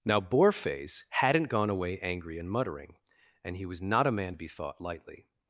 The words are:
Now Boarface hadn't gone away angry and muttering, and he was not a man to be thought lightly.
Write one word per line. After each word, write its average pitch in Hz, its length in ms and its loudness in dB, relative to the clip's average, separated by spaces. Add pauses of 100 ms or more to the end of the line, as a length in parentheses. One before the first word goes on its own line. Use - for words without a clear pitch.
Now 107 160 4
Boarface 92 880 2
hadn't 151 360 4
gone 107 240 2
away 92 300 -2
angry 87 400 -4
and 85 100 -8
muttering, 95 480 -4 (460)
and 92 120 -6
he 95 100 -8
was 87 160 -8
not 110 240 2
a 135 60 2
man 95 220 -2
to 87 60 -8
be 82 120 -12
thought 76 340 -10
lightly. - 460 -10 (220)